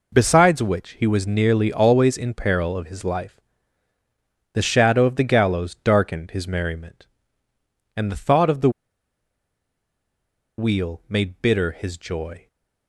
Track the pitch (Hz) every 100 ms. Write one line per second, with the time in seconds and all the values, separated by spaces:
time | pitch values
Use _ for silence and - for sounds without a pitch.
0 | _ 127 - 165 180 160 107 90 - -
1 | 113 104 98 104 110 113 107 - 110 127
2 | 131 - 120 113 104 90 85 92 82 92
3 | 90 90 92 _ _ _ _ _ _ _
4 | _ _ _ _ _ 110 - 123 113 117
5 | 127 127 127 123 98 87 87 - - 104
6 | 98 82 85 95 90 90 85 82 82 _
7 | _ _ _ _ _ _ _ _ _ -
8 | 107 98 - 143 170 143 135 - _ _
9 | _ _ _ _ _ _ _ _ _ _
10 | _ _ _ _ _ - 113 98 85 82
11 | _ 104 95 - 120 101 85 - 95 85
12 | - 85 80 87 _ _ _ _